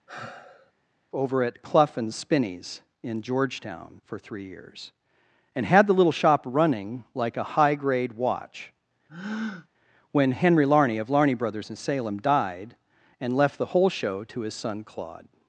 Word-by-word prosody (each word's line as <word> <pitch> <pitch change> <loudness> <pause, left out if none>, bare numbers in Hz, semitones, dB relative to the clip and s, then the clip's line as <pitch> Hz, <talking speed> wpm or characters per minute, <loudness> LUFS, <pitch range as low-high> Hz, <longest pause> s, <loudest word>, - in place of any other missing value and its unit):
over 135 -1 -1
at 120 -1 -4
Clough 150 -3 +3
and 110 -3 -5
Spinney's 115 - -3 0.2
in 110 -1 -7
Georgetown 125 +3 -5
for - - -11
three 100 - -13
years, 95 - -16 0.6
and - - -3
had 200 +4 +8
the 200 - +4
little 185 -4 +5
shop 150 -2 +4
running 125 -5 -1
like 115 -3 -4
a - - -3
high 150 -1 +3
grade 130 -4 -2
watch, 125 +2 -5 1.4
when 140 -3 +3
Henry 165 +2 +4
Larney 140 -6 +4
of 110 - -6
Larney 140 -2 +3
Brothers 110 -3 -6
in 110 - -10
Salem 115 -4 -4
died 105 -4 -1 0.5
and 125 0 -3
left 145 +1 +2
the - - -3
whole 185 +1 +3
show 100 - -5
to 115 +2 -10
his 110 -1 -7
son 110 -3 -7
Claude. - - -14
125 Hz, 150 wpm, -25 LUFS, 110-145 Hz, 1.4 s, had